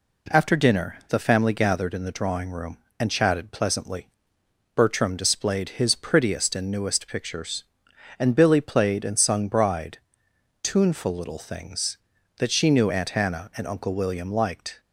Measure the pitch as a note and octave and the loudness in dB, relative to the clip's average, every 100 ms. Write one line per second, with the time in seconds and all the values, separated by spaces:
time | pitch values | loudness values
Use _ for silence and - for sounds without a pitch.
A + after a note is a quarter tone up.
0 | _ _ - D#3 - E3 C#3 G2 F2 - | _ _ 2 2 2 2 4 2 -2 -12
1 | _ A2+ - A2+ A2 G#2 G#2 F#2 F#2 F#2 | _ -2 2 4 4 2 0 2 -2 -4
2 | F#2 - G2 F2+ F2+ F2 E2 E2 _ _ | -8 -4 -2 -2 -4 -8 -10 -12 _ _
3 | A2 - G#2 F2 G#2+ - G#2 - - F2+ | -2 2 2 0 -4 -4 -2 -2 -6 -10
4 | - _ _ _ _ _ _ - A2+ - | -12 _ _ _ _ _ _ 2 2 4
5 | G2+ F#2 F#2 - G#2 G2 F#2+ - A#2+ - | -2 0 -2 0 0 -2 -4 -2 0 0
6 | - E3 A#2+ E2+ - F#2+ F#2+ G2+ G2 - | 2 4 4 -2 -4 -4 -4 -4 -2 -4
7 | - G#2 - E2 D#2+ - _ _ _ _ | -4 -10 -8 -10 -8 -10 _ _ _ _
8 | - - B2+ B2 D#3+ D3+ - B2 G#2 G2 | -20 -2 2 6 6 6 2 2 2 0
9 | G#2 G#2+ - G#2 G2+ A2 G#2 E2+ D#2+ - | -2 0 2 0 0 2 2 0 -8 -16
10 | _ _ _ _ _ _ - G3 F#3+ D#3+ | _ _ _ _ _ _ -2 2 2 0
11 | - F2 E2 D#2+ - E2+ E2+ - - - | -4 -6 -8 -10 -10 -12 -10 -8 -8 -8
12 | _ _ _ _ A#2+ - D#3+ C#3 G#2 F#2+ | _ _ _ _ -2 2 4 4 4 0
13 | F2+ G#2+ G2 E2 G2 - G2+ F#2+ G2 F#2+ | -2 -2 -2 -4 -10 -10 -8 -6 -4 -2
14 | F#2+ F2+ F2+ G#2 G#2 F2 - - _ | -4 -4 -4 -2 -2 -4 -14 -16 _